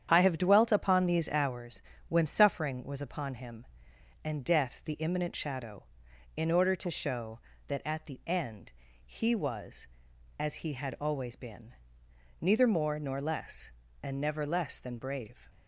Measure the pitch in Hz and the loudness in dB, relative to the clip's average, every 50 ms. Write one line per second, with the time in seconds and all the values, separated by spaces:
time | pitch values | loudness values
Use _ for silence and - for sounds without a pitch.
0 | _ - 165 175 180 190 165 156 180 175 202 208 233 - 226 208 - - 185 185 | _ 4 6 6 6 6 4 4 4 6 6 6 8 6 2 2 4 4 4 4
1 | 185 175 175 170 160 - - 151 143 135 123 123 120 120 - - - - - - | 4 4 2 2 2 2 0 0 0 0 -2 -6 -10 -10 -12 -12 -14 -18 -20 -20
2 | - - 160 170 160 151 - - 214 208 - - 160 143 127 127 123 135 143 131 | -8 0 2 2 2 2 6 6 6 6 6 0 -4 -4 -4 -6 -6 -6 -6 -6
3 | 143 - - - 143 139 131 110 127 120 117 110 117 - - - - - - - | -6 -6 -6 -6 -4 -4 -6 -6 -8 -10 -10 -12 -14 -16 -20 -20 -20 -20 -20 -20
4 | - - - - - 156 156 147 123 165 170 156 135 139 - - - - 151 - | -20 -20 -20 -10 -6 -4 -4 -4 0 2 2 2 2 0 -6 -10 -8 -8 -6 -2
5 | 156 165 180 180 175 170 - - - 147 135 131 120 113 104 - - - - - | -2 -2 0 0 -2 -2 -4 -4 -4 -4 -4 -4 -6 -8 -12 -14 -16 -20 -20 -20
6 | - - - - - - - - 160 165 165 175 185 185 190 - - 180 - - | -20 -20 -20 -20 -20 -12 -6 -2 0 2 4 4 4 4 2 0 -2 -4 -4 -2
7 | - 147 127 120 117 110 110 - - - - - - - 143 135 - 147 156 156 | -2 -2 -2 -2 -4 -8 -10 -14 -16 -20 -20 -20 -6 -6 -6 -4 -2 -4 -4 -4
8 | - - 135 - - - 180 180 147 117 107 101 - - - - - - - - | -6 -10 -12 -10 -4 -2 -2 -2 -2 -4 -8 -12 -16 -18 -20 -20 -20 -20 -20 -20
9 | - - - - 220 226 240 208 160 135 117 104 90 - - - - - - - | -20 -20 -6 -2 0 2 2 2 0 -2 -2 -4 -8 -10 -12 -14 -14 -16 -18 -20
10 | - - - - - - - - 151 151 - - - 160 143 123 147 135 127 - | -20 -20 -20 -20 -20 -20 -6 -4 -4 -2 -2 -2 -4 -4 -4 -2 -4 -6 -6 -2
11 | 147 151 151 139 127 123 - - 131 117 104 - - 117 - - - - - - | -2 -2 -2 -2 -4 -6 -8 -10 -10 -12 -10 -12 -16 -18 -18 -20 -20 -20 -20 -20
12 | - - - - - - - - 156 180 214 220 254 233 208 165 151 151 151 151 | -20 -20 -20 -20 -20 -20 -12 -2 2 2 4 6 6 4 4 2 2 0 -2 -2
13 | 151 139 135 139 139 156 160 107 - - - - - - - - - - - - | -2 -4 -4 -2 -2 -2 -2 -4 -6 -8 -12 -12 -12 -14 -16 -20 -20 -20 -18 -10
14 | - 139 135 139 143 151 147 151 147 143 165 180 160 - - - - 127 123 117 | -6 -6 -4 -2 -2 -2 -2 -2 -2 0 0 -2 -2 -2 -6 -8 -6 -8 -8 -6
15 | 123 135 139 139 113 104 117 - - - - - - | -6 -6 -6 -6 -8 -10 -14 -20 -20 -20 -20 -20 -20